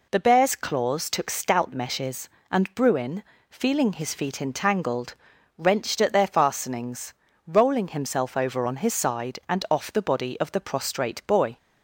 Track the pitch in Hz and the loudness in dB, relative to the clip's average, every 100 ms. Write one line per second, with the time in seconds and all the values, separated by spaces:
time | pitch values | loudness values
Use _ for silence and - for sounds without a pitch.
0 | _ 196 240 247 262 - - 139 120 147 | _ 2 6 6 6 0 -4 -2 0 -2
1 | - - - - - 185 - 160 123 - | -4 -6 -4 -4 2 2 2 -4 -6 -4
2 | 135 127 - _ _ 190 190 - 254 156 | -6 -8 -14 _ _ 0 0 4 4 4
3 | 120 185 - _ _ - 254 285 240 170 | -2 -8 -12 _ _ -2 0 2 2 0
4 | 156 - 143 - 135 123 196 196 127 123 | -6 -4 -6 -4 -6 -2 0 0 -2 -4
5 | 123 - _ _ _ - 170 214 - - | -6 -16 _ _ _ 0 2 2 0 0
6 | 208 - 196 165 143 - 127 123 120 120 | 2 2 2 4 2 2 -6 -6 -6 -10
7 | - _ _ _ - 185 254 269 185 147 | -14 _ _ _ 2 4 4 2 -2 -4
8 | 139 139 127 135 131 127 123 131 220 - | -2 -2 -2 -2 -2 0 -2 -2 -2 0
9 | 143 117 123 - - 185 - 151 - 214 | -2 -4 -8 -10 -6 -6 0 -2 0 -4
10 | 190 131 127 - 156 196 - 135 - - | 0 -2 -2 -4 -4 -4 -4 -6 -4 -4
11 | 120 - - 202 120 117 _ _ | -4 -4 0 2 2 -4 _ _